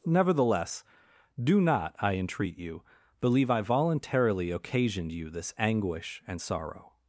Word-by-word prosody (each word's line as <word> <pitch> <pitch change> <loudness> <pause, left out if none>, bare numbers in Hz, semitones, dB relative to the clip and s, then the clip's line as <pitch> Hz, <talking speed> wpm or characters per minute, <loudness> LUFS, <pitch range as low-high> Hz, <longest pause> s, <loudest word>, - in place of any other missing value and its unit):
Nevertheless, 165 - +3 0.6
do 180 +11 +5
not, 160 -4 +2
I 100 -1 +1
entreat 95 -1 -4
you, 85 -2 -11 0.4
believe 125 +2 +3
I 120 -3 +3
voluntarily 120 - +1
occasioned 100 -2 -2
you 80 -1 -8
this 85 +1 -7
anguish 105 -7 -1
and - - -7
sorrow. - - -7
110 Hz, 125 wpm, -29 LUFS, 85-130 Hz, 0.6 s, do